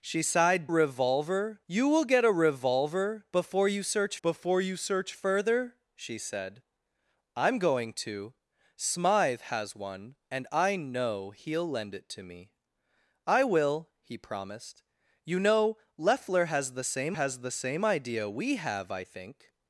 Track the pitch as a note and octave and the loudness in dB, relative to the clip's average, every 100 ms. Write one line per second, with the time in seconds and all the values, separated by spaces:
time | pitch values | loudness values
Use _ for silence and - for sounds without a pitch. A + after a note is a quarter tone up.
0 | - E3 D#3 F3 E3+ F#3 D3+ E3 D3+ B2+ | -4 -2 2 4 4 4 2 4 4 4
1 | B2+ C3+ D3+ F#3+ G#3+ G#3+ - F#3 C#4 D#4 | 2 2 0 -2 -2 -8 -4 2 4 4
2 | B3+ B3+ A#3 F3+ D#3+ C3+ B2+ B2+ D3 F3 | 4 4 4 6 4 4 0 2 0 -2
3 | G3+ A3 _ F3+ E3+ F#3 G3 G3+ F#3 G#3+ | -2 -4 _ -2 0 2 2 0 -2 -2
4 | G3+ - E3+ D#3+ F3 F#3 F#3+ F#3 - F#3+ | -2 0 -2 -2 0 0 0 -4 -2 -4
5 | F#3+ - G3 G3 G#3 A#3+ B3 _ _ _ | -4 -4 0 0 2 0 -2 _ _ _
6 | - A2 - G2+ F#2+ A2 _ _ _ _ | -12 -10 -6 -6 -8 -12 _ _ _ _
7 | _ _ _ - D#3+ B3+ F3 C3 A2+ - | _ _ _ 0 0 2 2 2 -2 -8
8 | - G2+ G#2 _ _ _ _ - - F3 | -8 -8 -10 _ _ _ _ -8 -6 0
9 | F3 G#3 D#3 A#2+ - A#2 G#2 G#2 G2 F#2+ | 2 4 2 -2 -4 -6 -6 -8 -10 -10
10 | G#2+ - _ C3 B2+ D3+ F#3+ G3 C#3 B2 | -14 -20 _ -8 -2 0 2 0 -4 -2
11 | A#2+ G2+ G2 G2+ - D#3 F3 B2 G#2 F#2+ | -2 -2 -8 -12 -4 -2 -2 -4 -6 -10
12 | _ - F#2 F2 F#2 _ _ _ _ _ | _ -16 -14 -16 -20 _ _ _ _ _
13 | _ _ - A3+ C4+ E3 C#3+ D3+ E3 _ | _ _ 0 2 4 4 2 0 -6 _
14 | _ A#2 - G2+ G2 G#2+ - - _ _ | _ -14 -8 -8 -8 -12 -16 -20 _ _
15 | _ _ - F3+ G3 A3 G#3+ A3 _ - | _ _ -4 0 4 4 2 -2 _ 0
16 | E3 C4+ - F3+ E3+ D3+ C3 B2+ B2+ C3+ | 2 2 2 0 2 0 -2 -6 -6 -4
17 | D3 F3+ C#3 B2+ B2 - C3 D3+ G#3+ E3+ | -4 -2 -2 -4 -8 -6 -4 -2 0 0
18 | B2 A2+ G#2+ G#2+ A#3+ C4+ D#3 G2+ F#2 F#2+ | -2 -4 -4 -4 -4 -2 -2 -4 -6 -8
19 | F#2 G2 F#2 - _ _ | -8 -12 -16 -18 _ _